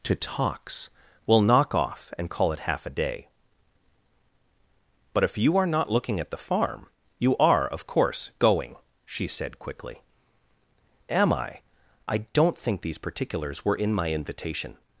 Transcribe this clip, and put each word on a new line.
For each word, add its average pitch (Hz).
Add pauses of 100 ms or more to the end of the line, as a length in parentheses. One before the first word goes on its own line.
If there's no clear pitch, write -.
"To -
talks. - (380)
We'll 110
knock 120
off -
and 87
call 90
it 78
half -
a -
day." 69 (1800)
"But 98
if -
you 135
are 190
not 156
looking 107
at 78
the -
farm 117 (320)
you 127
are, 117
of -
course, -
going," 78 (280)
she -
said -
quickly. - (1040)
"Am 170
I? 64 (480)
I 110 (140)
don't 160
think 101
these 80
particulars 78
were 101
in 107
my 85
invitation." 76 (240)